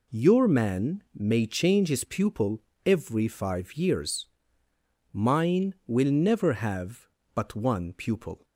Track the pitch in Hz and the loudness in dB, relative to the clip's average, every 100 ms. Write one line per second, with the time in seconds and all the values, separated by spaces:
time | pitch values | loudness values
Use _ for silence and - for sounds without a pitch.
0 | _ 110 139 240 247 131 107 92 117 202 | _ 2 6 6 6 4 2 0 -4 -6
1 | _ - 104 117 110 - 170 202 175 135 | _ -6 0 0 0 0 2 2 2 -2
2 | - - 202 - 101 107 _ _ - 190 | -4 -2 -2 0 -4 -4 _ _ 0 0
3 | - 110 110 - 98 90 92 147 180 107 | 0 -2 -2 -4 -4 -4 -6 -4 -2 -2
4 | 73 - - _ _ _ _ _ _ _ | -4 -8 -10 _ _ _ _ _ _ _
5 | _ - 113 151 170 180 190 - - 117 | _ -2 0 2 2 0 -2 -6 -4 0
6 | 139 143 180 226 170 107 110 95 92 120 | 2 2 2 2 0 0 -4 -4 -8 -14
7 | _ _ _ - 107 107 127 104 87 - | _ _ _ -8 -6 -4 -2 -2 -4 -8
8 | - 107 - 82 _ | -6 -4 -6 -14 _